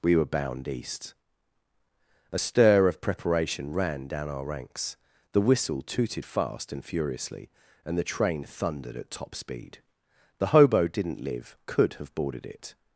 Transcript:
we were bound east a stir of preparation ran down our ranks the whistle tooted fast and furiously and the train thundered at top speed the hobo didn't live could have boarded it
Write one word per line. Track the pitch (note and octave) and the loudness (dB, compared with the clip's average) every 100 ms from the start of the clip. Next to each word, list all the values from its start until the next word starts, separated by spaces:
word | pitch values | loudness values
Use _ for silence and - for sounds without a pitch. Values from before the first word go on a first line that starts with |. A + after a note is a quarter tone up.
we | F2 | 4
were | E2+ | 4
bound | D2 D2+ C#2 B1+ C2 | 2 -2 -4 -6 -8
east | B1+ A#1 - - _ _ _ _ _ _ _ _ _ _ _ _ | -8 -10 -12 -14 _ _ _ _ _ _ _ _ _ _ _ _
a | F#2 | -6
stir | - - A2+ G2+ F#2+ | 0 6 8 8 6
of | E2+ | 2
preparation | - F2 F2 E2 D#2+ - C#2+ | -4 -2 0 0 0 -4 -4
ran | E2 F2+ C#2+ C2+ | -2 -2 -4 -8
down | D2+ D2 | -8 -6
our | C#2 | -6
ranks | C#2 D2 B1+ - - - _ _ _ | -6 -8 -10 -10 -10 -12 _ _ _
the | G#2 | 2
whistle | G#2 B2+ - C#2 | 4 2 0 -6
tooted | - - A#2 - | -4 -2 -2 -4
fast | - - B1+ A1 - | -6 -6 -6 -8 -10
and | C#2 | -10
furiously | - E2+ D2 B1 - G1+ G1+ _ _ _ | -6 -4 -4 -6 -10 -12 -16 _ _ _
and | - F2 | -6 -4
the | |
train | E2+ - G#2 D#2 | -4 0 0 0
thundered | C#2+ - F2+ D2 A#1+ A#1 | -8 -6 -4 -4 -8 -10
at | G#1+ | -12
top | - - | -12 -12
speed | - - B1 G1+ - _ _ _ _ _ _ | -12 -10 -12 -12 -20 _ _ _ _ _ _
the | F#2+ | 4
hobo | D#3 C#3+ G#2+ E2+ | 8 8 6 2
didn't | A2 F2 A1 | -2 -4 -6
live | C#2 A#1+ A1+ - - | -6 -8 -10 -18 -4
could | - A2 | 2 2
have | - D2 | 0 -10
boarded | - C#2 B1+ - | -4 -4 -6 -12
it | - - _ _ | -16 -20 _ _